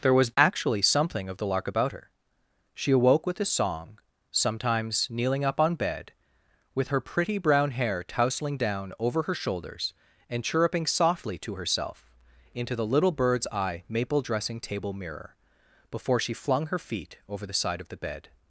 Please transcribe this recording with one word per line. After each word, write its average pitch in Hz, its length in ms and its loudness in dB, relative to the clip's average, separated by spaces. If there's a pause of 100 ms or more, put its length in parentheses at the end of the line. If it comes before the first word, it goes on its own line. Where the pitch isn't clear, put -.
There 131 140 6
was 131 200 6
actually 139 460 4
something 127 480 0
of 95 80 -8
the - 80 -4
lark 95 220 0
about 117 240 2
her. - 180 -16 (640)
She - 180 0
awoke 131 360 6
with 180 120 -4
a 202 60 0
song, 95 540 -2 (320)
sometimes 113 800 0
kneeling 131 340 0
up 135 140 0
on 165 160 4
bed, 82 360 -4 (640)
with 135 140 -2
her 139 120 0
pretty 175 380 -2
brown 147 340 2
hair 113 320 -2
tousling 135 540 -2
down 98 400 -4
over 123 260 0
her 180 120 -4
shoulders - 580 -6 (360)
and 120 140 -4
chirruping 165 440 0
softly 165 500 0
to - 180 -6
herself - 520 -4 (480)
into 120 200 -4
the 113 120 0
little 151 240 4
bird's 123 400 0
eye 92 360 -4
maple 123 340 0
dressing 113 380 -4
table 101 340 -6
mirror, 87 420 -10 (560)
before 120 280 0
she - 140 -4
flung 143 340 0
her 175 120 -4
feet - 380 -8 (120)
over 101 160 -8
the 98 80 -10
side 87 280 -2
of 82 80 -12
the 90 80 -12
bed. 73 320 -8 (220)